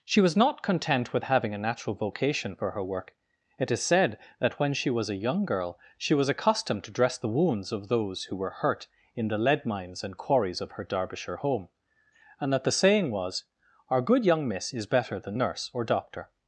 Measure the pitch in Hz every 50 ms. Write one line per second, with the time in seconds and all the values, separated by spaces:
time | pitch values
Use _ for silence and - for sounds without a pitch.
0 | _ - - 214 190 175 156 202 233 294 285 - - - 185 160 - - 143 123
1 | 123 - - 123 - - 135 123 113 110 104 101 104 110 117 - - 117 104 -
2 | 110 101 - - - 139 147 - - 104 90 _ 110 95 92 107 95 92 95 92
3 | - - _ _ _ _ _ _ _ _ _ - 135 - 120 107 - - 170 185
4 | 185 131 98 - - - _ _ - 120 - - 147 143 139 - - 151 123 117
5 | 107 104 101 95 101 120 147 202 208 - 113 95 90 87 - _ - - _ _
6 | - - 160 139 139 135 139 - - 214 220 - - - 120 101 - - 104 -
7 | 123 123 - - - 110 107 135 180 175 123 104 92 - 120 101 101 98 123 117
8 | 107 98 92 - - - 104 92 95 92 - - - 143 113 - - _ _ _
9 | _ _ _ 123 113 107 110 104 113 131 151 147 - 127 107 98 90 90 90 -
10 | - 98 92 - - - 143 127 104 92 87 - 98 - - - 92 _ 101 92
11 | 95 92 - - - - 90 - - 143 135 107 90 - _ _ _ _ _ _
12 | _ _ _ _ _ - - _ 147 139 139 131 - 135 120 - - 190 208 214
13 | 185 139 107 98 90 92 95 - - _ _ _ _ _ _ _ _ _ 139 127
14 | 123 - 240 269 226 180 165 160 147 123 98 90 - - - 120 104 - 139 123
15 | 117 - 107 98 - 104 101 123 123 95 - - - - - 123 117 - 120 98
16 | - _ - 92 - _ _ _ _